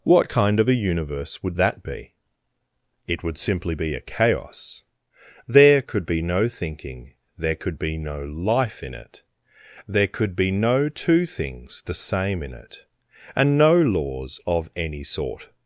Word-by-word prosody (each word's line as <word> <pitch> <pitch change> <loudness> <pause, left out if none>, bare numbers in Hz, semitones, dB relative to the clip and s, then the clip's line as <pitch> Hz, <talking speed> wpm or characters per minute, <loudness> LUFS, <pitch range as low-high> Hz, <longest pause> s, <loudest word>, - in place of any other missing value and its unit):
What 175 +1 +5
kind 105 +1 +2
of 110 - +4
a 130 - +5
universe 85 - -3
would - - -4
that - - +1
be? - - -10 0.9
It 85 - -3
would 80 -3 -5
simply 90 -3 -1
be 80 0 -3
a - - -7
chaos; - - -2 0.6
there 140 0 +9
could 105 -9 -5
be 80 -1 -1
no 90 +6 +1
thinking, 75 - -9 0.2
there 80 -1 -2
could 85 -2 -6
be 80 0 -3
no 75 -2 -7
life 105 - -1
in 65 -2 -9
it; - - -16 0.6
there 100 0 +2
could 105 -1 -3
be 95 +1 +1
no 120 +9 +2
two 165 +3 +3
things 65 - -8
the - - -5
same 95 -3 -1
in 65 -3 -10
it, - - -17 0.5
and 145 +2 +4
no 155 +3 +7
laws 70 - -2
of 85 -2 -1
any 80 -4 -5
sort. - - -5
90 Hz, 160 wpm, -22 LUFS, 75-115 Hz, 0.9 s, there